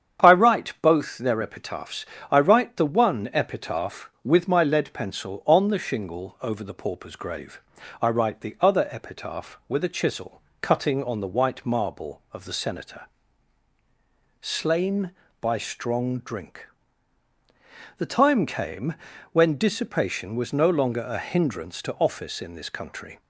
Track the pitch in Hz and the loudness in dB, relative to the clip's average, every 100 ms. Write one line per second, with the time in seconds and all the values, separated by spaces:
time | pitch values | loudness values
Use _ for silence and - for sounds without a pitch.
0 | _ - 180 180 233 196 - - 160 160 | _ 8 10 10 8 4 -4 2 4 4
1 | 131 - 123 113 104 - - 78 76 - | 0 -4 -2 0 -4 -10 -10 -10 -10 -12
2 | - - - 139 147 233 - - 151 170 | -14 -18 2 4 8 6 4 0 2 4
3 | 233 120 107 151 - - - 80 95 - | 2 2 -2 -2 -2 -8 -6 -4 -4 -8
4 | - _ 123 175 180 180 151 151 143 - | -20 _ 2 2 4 2 4 2 -2 -6
5 | 104 - 98 98 - 170 202 208 - 120 | -8 -6 -10 -4 4 6 6 -2 -2 -6
6 | 95 87 95 _ 120 104 98 92 104 90 | -4 -8 -10 _ -6 -6 -8 -6 -6 -6
7 | 82 - 92 80 - - _ - - - | -14 -10 -8 -8 -10 -18 _ -20 -20 -2
8 | 117 117 110 - 107 - 190 190 135 123 | 0 2 0 -2 -12 2 4 4 -2 -6
9 | - - 90 82 - - _ 139 175 - | -12 -12 -10 -10 -12 -20 _ -2 -2 -2
10 | 151 - 92 - _ _ - 147 151 135 | -2 -2 -14 -18 _ _ 0 0 2 -2
11 | 123 110 98 113 131 - 120 120 98 73 | -4 -4 -2 0 0 -2 -4 -2 -2 -6
12 | 76 - _ 101 92 - - 87 - - | -12 -12 _ -16 -10 -6 -6 -8 -12 -18
13 | - _ _ _ _ _ _ _ _ _ | -20 _ _ _ _ _ _ _ _ _
14 | _ _ _ _ - - 156 165 190 202 | _ _ _ _ -10 -6 -2 0 0 -2
15 | 185 _ _ _ 113 113 - - 120 120 | -4 _ _ _ -2 -2 -4 -8 -4 -2
16 | 123 127 - 107 82 - - _ _ _ | -2 -4 -6 -10 -10 -18 -20 _ _ _
17 | _ _ _ _ _ _ _ - - _ | _ _ _ _ _ _ _ -20 -20 _
18 | - - 285 269 147 - 80 80 135 - | -4 4 4 4 0 -4 -8 -6 -8 -8
19 | - - - 160 165 139 214 - 233 - | -16 -20 -2 4 4 4 0 0 -4 -2
20 | 98 - 92 113 120 143 165 165 127 117 | -2 -4 -6 -6 -2 2 2 4 0 -2
21 | 113 104 - 175 160 92 85 - - - | -6 -8 -2 0 0 -2 -10 -10 -10 0
22 | 165 - 80 - 85 85 73 - 78 - | -2 -2 -10 -10 -10 -10 -12 -10 -10 -12
23 | 90 - | -14 -18